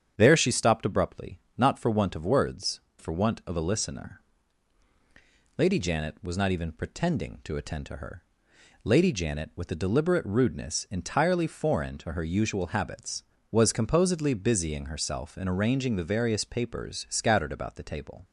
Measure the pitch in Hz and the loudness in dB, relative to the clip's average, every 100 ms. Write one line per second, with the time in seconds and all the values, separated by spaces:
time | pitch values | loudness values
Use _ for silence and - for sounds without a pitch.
0 | _ - 113 160 131 - 117 110 110 98 | _ 6 8 8 4 2 4 4 2 0
1 | 87 - - - _ - 131 135 120 107 | -2 -4 -14 -16 _ 2 2 2 0 2
2 | 95 82 82 131 71 67 - - _ _ | 0 0 0 2 2 -2 -8 -8 _ _
3 | - 82 110 104 - 85 82 107 - 69 | -6 0 0 -2 -4 -2 0 -2 -4 -8
4 | - - _ _ _ _ _ _ _ _ | -14 -18 _ _ _ _ _ _ _ _
5 | _ - _ _ _ - 175 190 87 80 | _ -20 _ _ _ 0 2 2 0 -2
6 | 76 - - 87 98 90 82 - - - | -2 -6 -6 0 0 0 -2 -6 -10 -2
7 | 170 135 69 50 - 73 - 78 67 69 | 0 0 -4 -10 -6 -6 -6 -8 -8 -10
8 | 69 - _ _ _ _ - _ - 139 | -12 -14 _ _ _ _ -20 _ 4 4
9 | 185 120 82 73 78 - 85 82 92 123 | 4 0 -2 -2 -6 -8 -8 -2 2 2
10 | 165 180 - 104 120 71 67 - - 90 | 2 0 0 2 2 0 -6 -8 -6 -8
11 | - - 165 180 160 - 156 110 67 71 | -2 0 2 0 -2 -2 -2 0 -2 -8
12 | - 85 82 95 110 101 87 107 87 - | -8 -6 -2 0 0 -2 -2 -2 -4 -8
13 | - - _ _ _ 107 110 - 110 160 | -12 -14 _ _ _ 4 4 2 2 2
14 | 185 175 147 113 104 107 82 73 71 80 | 2 0 -2 0 0 0 0 -6 -8 -6
15 | - 67 71 - 92 90 107 135 127 98 | -6 -6 -8 -6 -2 0 2 0 0 -2
16 | 82 107 120 104 - - 120 - 57 - | 0 0 0 0 -2 -4 -4 -6 -8 -10
17 | - - 120 107 73 69 64 - - 76 | -6 -2 4 4 2 -6 -8 -10 -10 -10
18 | - - - | -10 -18 -20